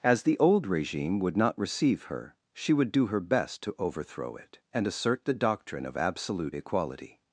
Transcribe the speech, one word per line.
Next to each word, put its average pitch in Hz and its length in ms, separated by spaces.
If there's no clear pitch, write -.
As 123 200
the 156 160
old 185 260
regime 82 540
would 90 180
not 110 220
receive 101 460
her, 60 280
she - 180
would 139 180
do 135 160
her 104 120
best 92 420
to - 160
overthrow 71 580
it, - 220
and 107 140
assert - 380
the 139 140
doctrine 104 460
of 65 100
absolute 85 600
equality. 73 680